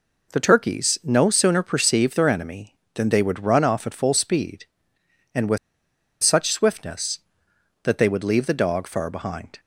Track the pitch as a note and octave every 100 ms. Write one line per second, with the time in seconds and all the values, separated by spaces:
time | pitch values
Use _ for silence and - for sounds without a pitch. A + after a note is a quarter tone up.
0 | _ _ _ C#3 - A#3 - - B2 -
1 | D3+ A#2+ F#3 - F#3+ F3 F3+ D3+ - A2+
2 | B2+ - D#3+ F#2+ E2 F#2+ G2+ _ _ -
3 | A2+ G#2+ G2 F#2 G2+ B2+ D3 A2+ - -
4 | C3 C#3 - E3+ F2+ - - _ _ _
5 | _ _ _ B2+ G#2+ G#2+ _ _ _ _
6 | _ _ - D#3 - - A3 - - E2+
7 | - - _ _ _ _ _ _ - A2+
8 | G#2 G2 G2+ A2 C3 C#3+ F#2 F2 - -
9 | E2 D#2+ - E2+ - -